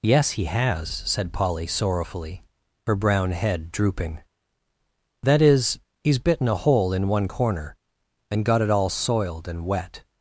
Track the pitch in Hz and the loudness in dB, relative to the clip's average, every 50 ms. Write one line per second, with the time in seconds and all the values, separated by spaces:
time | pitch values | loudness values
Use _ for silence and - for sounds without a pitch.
0 | - 107 123 151 143 - - 107 92 78 85 113 127 127 92 80 78 - - - | 4 4 4 4 2 0 -2 -4 -4 -2 -2 -2 0 0 -2 -2 -4 -8 -8 -8
1 | - - - - 98 82 - - 98 90 85 80 85 82 - - 110 98 90 87 | -6 -4 -4 -4 -4 -4 -2 -2 0 0 0 -4 -6 -6 -4 -2 0 0 0 -2
2 | 82 - - 90 80 78 90 - - _ _ _ _ _ _ _ _ - 107 98 | -4 -6 -8 -10 -10 -10 -12 -14 -16 _ _ _ _ _ _ _ _ -2 -2 0
3 | 107 104 101 98 92 92 90 85 113 110 92 80 80 82 - - 104 101 90 - | 2 2 2 2 0 -2 -2 -2 -2 -2 -2 -2 -6 -8 -2 0 0 0 0 -2
4 | 87 80 80 80 - _ _ _ _ _ _ _ _ _ _ _ _ _ _ _ | -6 -6 -8 -12 -14 _ _ _ _ _ _ _ _ _ _ _ _ _ _ _
5 | _ _ _ _ - 127 143 151 156 147 139 135 117 - - - _ _ _ _ | _ _ _ _ 2 2 4 6 8 6 6 6 2 -2 -4 -6 _ _ _ _
6 | _ 151 143 127 - 170 165 - 127 120 107 - - 156 139 117 95 92 92 95 | _ 0 0 2 2 0 0 2 2 0 0 2 2 2 4 4 2 0 0 0
7 | 98 98 104 104 101 90 - - 127 113 98 80 73 73 - _ _ _ _ _ | 0 0 0 0 0 -2 -2 -2 0 0 0 -4 -6 -10 -14 _ _ _ _ _
8 | _ _ _ _ _ _ 104 107 107 113 113 117 110 104 104 101 98 92 - - | _ _ _ _ _ _ -4 -2 2 2 2 2 4 2 2 2 2 0 -2 -4
9 | - - 120 113 101 87 82 80 80 85 82 82 85 90 98 90 90 - - - | -2 0 0 0 0 -2 -6 -8 -8 -8 -8 -6 -4 -2 -2 -4 -4 -8 -14 -20
10 | - _ _ _ | -20 _ _ _